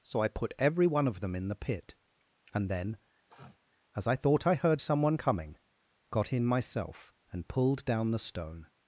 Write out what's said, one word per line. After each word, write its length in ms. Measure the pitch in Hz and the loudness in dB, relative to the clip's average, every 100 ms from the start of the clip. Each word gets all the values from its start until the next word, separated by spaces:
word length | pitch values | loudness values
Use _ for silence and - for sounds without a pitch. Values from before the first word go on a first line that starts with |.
So 200 | - 117 | -2 0
I 60 | 107 | 0
put 260 | - 113 - | 0 -6 0
every 300 | 139 165 175 | 0 4 2
one 200 | 147 139 | 4 0
of 120 | 95 | 0
them 160 | 95 | -4
in 120 | 90 95 | -4 -4
the 80 | |
pit, 400 | 104 - 101 - - _ _ _ _ - | -4 -4 -6 -8 -20 _ _ _ _ -6
and 160 | 104 95 | -4 -2
then, 280 | 92 98 110 _ _ _ - - _ _ _ _ - | -2 -4 -8 _ _ _ -20 -20 _ _ _ _ -4
as 100 | 113 | 0
I 100 | 127 | 2
thought 300 | 139 147 175 | 2 4 4
I 80 | |
heard 280 | 175 170 156 | 2 2 2
someone 380 | - 147 151 | 2 2 2
coming, 420 | 156 - 101 78 - _ _ _ _ _ | 2 0 0 -4 -16 _ _ _ _ _
got 220 | 110 101 | -2 0
in 140 | 127 | 0
myself 680 | 120 123 123 113 82 - - _ _ | 2 0 0 -2 -4 -10 -20 _ _
and 180 | 90 - | -10 -4
pulled 380 | 135 127 135 | 0 0 0
down 260 | - 113 113 | -2 0 0
the 80 | 110 | 0
stone. 500 | - - 80 82 80 _ | -2 -4 -8 -10 -16 _